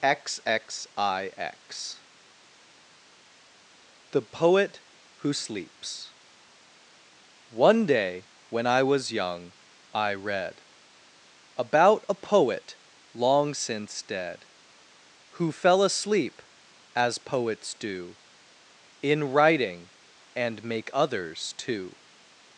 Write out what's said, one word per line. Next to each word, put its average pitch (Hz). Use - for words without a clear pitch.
XXIX -
THE 139
POET 190
WHO 147
SLEEPS -
One 185
day, 98
when 117
I 127
was 131
young, 90
I 104
read 98
About 156
a 196
poet, -
long 139
since 107
dead, 90
Who 165
fell 185
asleep, 190
as 120
poets 117
do 92
In 147
writing 127
and 113
make 113
others 117
too. 98